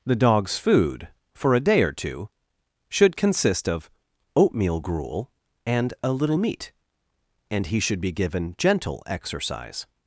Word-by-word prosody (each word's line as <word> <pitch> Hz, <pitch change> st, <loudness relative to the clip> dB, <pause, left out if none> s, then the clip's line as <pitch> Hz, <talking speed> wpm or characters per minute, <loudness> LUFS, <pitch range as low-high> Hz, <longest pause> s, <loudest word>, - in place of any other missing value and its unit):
The 125 Hz, 0 st, +1 dB
dog's 110 Hz, -6 st, +3 dB
food, 65 Hz, -, +2 dB, 0.3 s
for 135 Hz, -3 st, +2 dB
a 120 Hz, -, +5 dB
day 210 Hz, +11 st, +5 dB
or -, -, 0 dB
two, -, -, -8 dB, 0.6 s
should 200 Hz, -4 st, +5 dB
consist 195 Hz, -, +2 dB
of 85 Hz, -1 st, -4 dB, 0.4 s
oatmeal 90 Hz, -7 st, +3 dB
gruel 80 Hz, -3 st, -6 dB, 0.4 s
and 120 Hz, +1 st, 0 dB
a 130 Hz, +1 st, 0 dB
little 150 Hz, +3 st, +1 dB
meat, 215 Hz, +6 st, -3 dB, 0.8 s
and 100 Hz, -2 st, -2 dB
he 110 Hz, 0 st, -1 dB
should 100 Hz, -3 st, 0 dB
be 95 Hz, -, -2 dB
given 90 Hz, -1 st, -3 dB
gentle 195 Hz, +1 st, +1 dB
exercise. 60 Hz, 0 st, -6 dB
110 Hz, 145 wpm, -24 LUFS, 90-140 Hz, 0.8 s, a